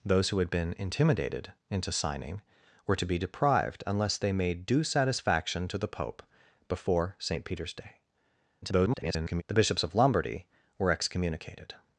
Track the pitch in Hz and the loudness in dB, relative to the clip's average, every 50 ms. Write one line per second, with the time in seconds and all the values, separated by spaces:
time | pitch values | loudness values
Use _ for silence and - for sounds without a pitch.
0 | _ 98 92 95 95 - 104 95 90 87 - 87 85 85 90 - 98 95 - - | _ 2 2 2 2 2 0 0 0 0 0 -2 -2 -2 -4 -6 -6 -6 0 2
1 | 147 165 135 - 69 62 64 62 - - - _ _ _ 104 95 87 - - - | 4 4 4 2 0 -4 -4 -6 -10 -12 -20 _ _ _ -4 -4 -2 -2 -4 -2
2 | - 78 71 69 - 69 98 104 _ _ _ _ _ _ _ _ _ - 98 - | -2 -2 -4 -4 -6 -8 -10 -10 _ _ _ _ _ _ _ _ _ -2 0 0
3 | 90 90 87 85 92 - - - 143 143 131 104 - 58 - - - - 101 101 | 2 0 0 -2 -2 -4 -2 0 2 4 4 2 0 -2 -6 -6 -4 -2 0 0
4 | 107 98 - - - 101 95 95 92 90 87 87 90 - 120 147 160 - - 147 | 0 0 0 -2 -2 0 0 2 0 0 -2 -4 -2 0 2 2 2 0 0 0
5 | 131 135 127 - - 107 87 80 - - - 90 90 90 - 98 107 - - - | 0 0 0 0 0 2 2 2 0 -2 -4 -4 -4 -2 -2 -4 -4 -4 -4 -6
6 | 78 57 - - - _ _ _ _ _ _ _ _ _ 90 - - - 90 85 | -6 -6 -6 -12 -20 _ _ _ _ _ _ _ _ _ -4 -2 0 0 2 2
7 | 82 92 - _ - - 85 71 - - 90 85 82 80 - - - - - _ | 2 0 -4 _ -6 -4 -4 -4 -4 -8 -8 -6 -6 -10 -10 -12 -16 -18 -20 _
8 | _ _ _ _ _ _ _ _ _ _ _ _ - - 95 92 92 92 85 - | _ _ _ _ _ _ _ _ _ _ _ _ -6 2 4 6 6 6 2 0
9 | - 82 - 80 80 82 87 85 - - 101 110 101 - 98 - 90 85 90 104 | -2 -4 -2 -2 -2 -2 -2 -4 -2 2 4 4 4 4 2 0 -2 0 4 4
10 | 123 139 117 87 69 58 58 - - _ _ _ _ _ _ _ 98 90 82 - | 6 6 6 2 0 0 -6 -8 -10 _ _ _ _ _ _ _ 2 2 2 2
11 | - - - 90 90 85 80 80 - - - - - - - - _ _ _ | 0 -2 0 0 0 0 0 -2 -6 -12 -14 -14 -18 -18 -20 -20 _ _ _